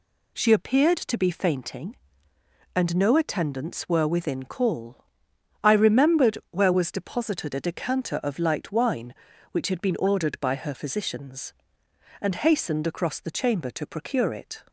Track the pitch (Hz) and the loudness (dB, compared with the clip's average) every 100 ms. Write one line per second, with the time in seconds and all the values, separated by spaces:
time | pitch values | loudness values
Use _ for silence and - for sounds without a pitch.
0 | _ _ _ - - 220 - 269 302 349 | _ _ _ -2 4 4 4 4 4 2
1 | - 208 180 - 185 139 - 123 165 - | -2 0 0 2 0 0 -4 -10 -10 -12
2 | _ _ _ _ _ _ _ - 175 175 | _ _ _ _ _ _ _ -2 0 2
3 | 202 302 302 - 151 135 156 - - 165 | 4 4 2 -2 -2 -2 -8 -8 -2 0
4 | 156 170 156 131 127 - 247 139 117 123 | 2 0 -2 -6 -8 -2 -2 -2 -8 -18
5 | _ _ _ _ _ _ 208 214 214 220 | _ _ _ _ _ _ 4 6 6 6
6 | 311 320 240 - _ 170 190 180 170 - | 4 6 4 0 _ 0 2 2 0 -4
7 | - 247 226 180 151 135 175 - - 262 | -6 -6 -4 -6 -4 -4 -4 -6 -4 -2
8 | - 147 143 139 170 156 - 208 247 131 | -2 -4 -4 -2 0 0 -2 0 0 -2
9 | 120 - - - _ 170 - 180 196 165 | -8 -14 -20 -20 _ -4 -2 -2 0 0
10 | 196 196 160 - 127 135 151 135 143 - | 0 2 0 -2 -2 -2 -4 -6 -6 -6
11 | - - 139 135 - _ _ _ _ _ | -6 -8 -10 -14 -14 _ _ _ _ _
12 | _ - 202 175 311 302 - 156 160 - | _ -6 -4 0 2 2 0 -2 -2 -2
13 | 165 - - - 247 202 131 - 147 156 | -4 -4 -10 -2 -2 0 -4 -8 -8 -8
14 | - 262 190 104 - - _ | -4 -2 0 -4 -10 -18 _